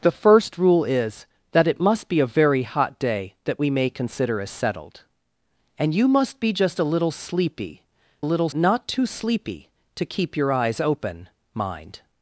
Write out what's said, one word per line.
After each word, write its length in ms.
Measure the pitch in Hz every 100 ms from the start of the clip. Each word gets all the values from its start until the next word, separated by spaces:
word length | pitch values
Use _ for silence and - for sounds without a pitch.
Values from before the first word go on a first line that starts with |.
The 100 | 175
first 460 | - 214 220 - -
rule 260 | 180 175
is, 440 | 120 131 113 - - _ _
that 160 | 165 165
it 120 | -
must 280 | 185 220 -
be 100 | 165
a 60 |
very 380 | 127 156 151 135
hot 340 | 120 151 135 -
day 380 | 123 107 95 _
that 140 | - 131
we 100 | 147
may 200 | 135 131
consider 520 | - 123 - 123 110
as 80 | 98
settled: 540 | - 117 92 78 - _ _ _ _ _ _ _ -
and 160 | 151
you 140 | 165 262
must 320 | 269 269 -
be 120 | 226
just 260 | 196 185 -
a 40 |
little 280 | 151 165 165
sleepy 720 | - - 180 175 - 92 73 _ _ _ _
little 280 | 147 170 165
not 320 | 147 175 233 -
too 200 | - 254
sleepy 640 | - 220 233 - 80 - _ _
to 100 | -
keep 320 | 170 - 165 156
your 160 | 139
eyes 280 | 131 117 113
open, 480 | 156 143 104 85 90 _ _
mind. 480 | 113 98 82 82 - _ _